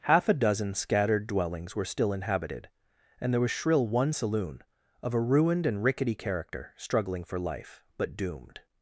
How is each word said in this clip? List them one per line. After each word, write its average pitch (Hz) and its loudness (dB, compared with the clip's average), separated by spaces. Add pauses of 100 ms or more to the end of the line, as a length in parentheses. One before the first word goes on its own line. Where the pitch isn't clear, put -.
Half 165 4
a 208 4
dozen 104 2
scattered 104 2
dwellings 87 -2
were 98 0
still 107 0
inhabited, 95 -4 (500)
and 127 -2
there 120 2
was 120 2
shrill 151 2
one 123 0
saloon 104 -2 (400)
of 117 -4
a 117 2
ruined 160 4
and 104 0
rickety 123 0
character 87 -6
struggling 95 -2
for 90 -6
life, 82 -8 (140)
but 98 -4
doomed. 82 -6 (220)